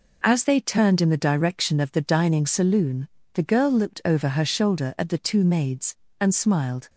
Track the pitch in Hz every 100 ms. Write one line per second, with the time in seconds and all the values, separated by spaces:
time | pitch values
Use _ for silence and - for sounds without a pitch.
0 | _ _ 214 247 - 277 - 226 208 180
1 | 165 156 151 143 170 - - 147 143 160
2 | 147 160 170 156 147 - 185 208 147 127
3 | 139 - - - 160 226 277 247 202 -
4 | 180 156 143 139 156 - 208 180 131 -
5 | 170 165 - 214 180 175 135 131 - -
6 | - _ 196 - 214 175 131 127 -